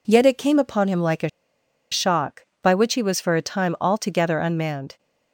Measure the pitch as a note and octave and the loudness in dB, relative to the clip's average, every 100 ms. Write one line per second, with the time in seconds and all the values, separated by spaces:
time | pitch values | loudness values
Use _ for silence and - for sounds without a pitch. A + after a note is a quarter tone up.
0 | - A3+ C4 C4 C#4 D4 C4+ G#3+ G3 F3+ | 4 6 6 2 0 2 0 -2 0 0
1 | E3 D#3+ D#3+ _ _ _ _ _ _ - | 0 -2 -4 _ _ _ _ _ _ -4
2 | G3 E3+ C3+ - _ _ F#3 F#3 A#3 C4 | 0 0 -2 -8 _ _ 0 2 2 0
3 | G3+ F#3 - E3 - G3 F#3 E3 F3+ G#3+ | -2 -2 -2 -2 -2 -4 -4 -2 -2 -2
4 | - F3 E3+ D#3 E3+ E3 D#3+ C#3+ C3+ - | -2 -2 -2 -2 -2 -2 -4 -8 -12 -18
5 | _ _ _ | _ _ _